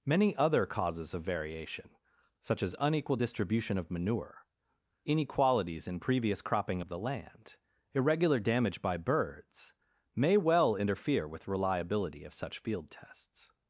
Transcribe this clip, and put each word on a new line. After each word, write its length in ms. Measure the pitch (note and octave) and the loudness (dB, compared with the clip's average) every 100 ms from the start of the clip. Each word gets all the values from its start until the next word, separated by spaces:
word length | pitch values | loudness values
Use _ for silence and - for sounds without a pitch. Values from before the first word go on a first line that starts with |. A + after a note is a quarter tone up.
Many 300 | - E3+ G#3 | 2 2 2
other 300 | D3 D#3 D3 | 4 4 4
causes 480 | G2 - F2+ E2 D#2+ | 2 0 -2 -2 -6
of 80 | F2+ | -6
variation, 680 | E2 F2 D#2 D#2+ D#2 - - _ _ _ _ _ | -4 -4 -4 -8 -10 -12 -14 _ _ _ _ _
such 240 | - A2 | -4 -2
as 120 | F#2 - | 0 0
unequal 380 | C#3+ D#3 - B2+ | 0 0 0 0
distribution 600 | A#2+ - F#2 A2+ - F#2+ | 0 0 2 2 2 -2
of 140 | E2+ | -2
manure, 560 | F2 F#2 A#2 - - _ _ _ _ _ _ | -2 0 -2 -4 -16 _ _ _ _ _ _
inequalities 840 | - D#3 C#3+ - C3 B2 F2 E2 F#2 | -2 0 0 2 4 4 0 -6 -6
in 120 | F2+ | -4
previous 420 | - C3 A2+ G2 | 0 2 2 -2
cropping 400 | - G#2+ G2+ F2+ | 0 -2 0 -4
of 120 | E2 | -4
the 100 | E2+ | -6
land, 580 | A#2 C3+ - - - - _ _ _ | -4 -6 -10 -20 -20 -20 _ _ _
irregular 460 | C#3 C3+ D#3+ E3+ C3 | 0 2 2 2 2
damage 420 | G#2 A#2+ A2 - | 2 2 0 0
by 160 | F#2+ F2 | -2 -2
birds, 760 | E2 D3+ F2 D2 _ - - _ _ _ _ | 0 0 0 -6 _ -18 -18 _ _ _ _
may 220 | - C#3+ G#3 | 0 4 4
well 400 | D#3+ E3+ C#3+ G2 | 4 4 4 2
interfere 520 | G2+ G2 - C3 D#2 | 0 0 0 0 -2
with 200 | D#2+ - | -8 -4
reliability 760 | F#2+ F#2+ F2+ E2+ G#2 F2 D2+ D#2 | 0 0 0 0 -2 -2 -6 -12
of 80 | |
such 260 | - - - | -10 -10 -8
field 320 | - G2+ D2+ | -4 -6 -6
tests. 600 | - - - - - - _ | -20 -20 -20 -20 -20 -20 _